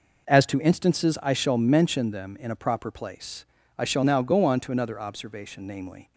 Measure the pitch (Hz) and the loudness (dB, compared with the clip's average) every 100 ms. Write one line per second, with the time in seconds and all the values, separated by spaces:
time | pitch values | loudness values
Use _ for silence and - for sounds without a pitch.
0 | _ _ - 139 - 135 156 - 180 - | _ _ 6 6 6 2 2 2 2 2
1 | 165 156 139 131 147 120 117 151 170 139 | 0 0 -2 0 0 2 4 4 4 0
2 | 113 101 95 98 120 110 - 113 110 - | -2 -6 -10 -12 -10 -6 -4 -4 -6 -10
3 | 101 95 - - _ _ _ - 123 143 | -12 -12 -16 -16 _ _ _ -8 -2 2
4 | 139 139 127 190 165 127 - 127 117 107 | 2 2 2 2 4 0 -2 -4 -4 -6
5 | 104 104 113 107 101 - 98 98 92 92 | -10 -12 -14 -12 -14 -14 -12 -10 -12 -14
6 | - | -20